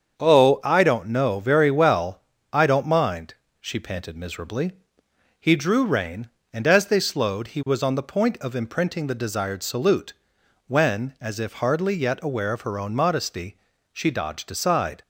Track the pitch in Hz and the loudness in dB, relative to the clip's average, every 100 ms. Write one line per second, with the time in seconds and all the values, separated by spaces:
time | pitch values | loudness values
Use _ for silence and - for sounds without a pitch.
0 | _ _ 156 147 131 139 135 170 175 117 | _ _ 6 8 8 4 2 4 4 2
1 | 92 120 135 98 107 147 151 139 160 95 | -2 0 0 -2 2 4 4 4 4 4
2 | 87 95 _ _ _ 139 156 139 147 165 | -2 -10 _ _ _ 0 2 2 2 0
3 | 131 85 80 - _ _ - 113 - 92 | 0 -4 -12 -20 _ _ -8 -8 -6 -8
4 | - 82 87 - 85 110 180 - _ _ | -8 -10 -10 -10 -8 -6 -6 -8 _ _
5 | _ _ _ _ - 160 151 240 247 120 | _ _ _ _ 0 2 2 0 2 0
6 | 85 92 123 _ _ 117 113 190 185 202 | -2 -10 -14 _ _ -2 4 4 4 0
7 | - 151 110 98 117 143 135 131 139 135 | 0 -2 -2 -2 -6 -8 -2 0 0 -2
8 | 135 196 233 226 131 123 113 - 180 175 | -4 0 0 -2 -6 -6 -4 -4 -4 -4
9 | 143 120 117 104 98 98 - 120 175 165 | -6 -4 -4 -4 -4 -6 -6 -2 0 0
10 | - - _ _ _ _ _ 135 156 101 | -2 -20 _ _ _ _ _ 2 2 0
11 | 131 _ 117 107 110 - 123 156 190 196 | -6 _ -8 -6 -8 -2 0 0 -2 -2
12 | 123 135 156 123 101 117 120 101 101 117 | -2 -2 -4 -2 -2 -4 -6 -6 -4 0
13 | 170 160 - 92 90 _ _ _ _ - | 0 0 -4 -8 -10 _ _ _ _ -4
14 | 156 113 78 78 - 98 180 160 90 73 | -2 -2 -6 -8 -12 -4 0 2 0 -6